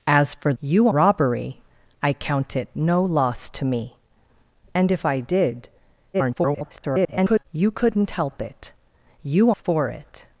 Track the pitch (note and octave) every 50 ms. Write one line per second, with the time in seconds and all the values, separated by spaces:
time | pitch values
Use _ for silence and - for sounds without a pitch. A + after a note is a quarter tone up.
0 | _ - D3 D3 D3 - - - - D#3 B2 - - C#3 D#3+ G#3 A#3 A#3 C#3 D3
1 | D#3+ G3 G3+ - D3 B2+ A#2+ A#2 A#2 B2 C3 - _ _ _ _ _ _ _ _
2 | - D3 C#3 - - - D3 C3+ C3+ - - C3+ A#2 - _ D3 D3+ E3+ F3 F3+
3 | F#3 F#3+ E3 D3+ C3+ B2 A#2 - - - - - C3+ C3 B2+ A#2 A2+ A#2+ - _
4 | _ _ _ _ _ _ _ _ _ _ _ _ _ - _ F3+ F#3 F3+ F#3 E3
5 | - D#3 C#3 C3 B2 - F3 F#3+ F3+ B2+ A#2 A#2+ - - _ _ _ _ _ _
6 | _ _ - F#3+ D3+ B2 B2 - E3+ C#3+ D3 - C#3+ - - - - D3 C3+ F#3
7 | F#3 - - F#3 F#3 F#3 A3+ G#3+ _ _ - D3+ F#3 A3 G#3+ - A#3+ A#3 A3 G3+
8 | G3+ - - - D#3 C#3 - - A2+ G#2 - _ - - - _ _ _ _ _
9 | _ _ _ _ - C#3 C#3+ F#3 A3+ A#3+ G3+ - - - E3 D#3 C#3 A2+ A2+ A2+
10 | - _ - - - _ _ _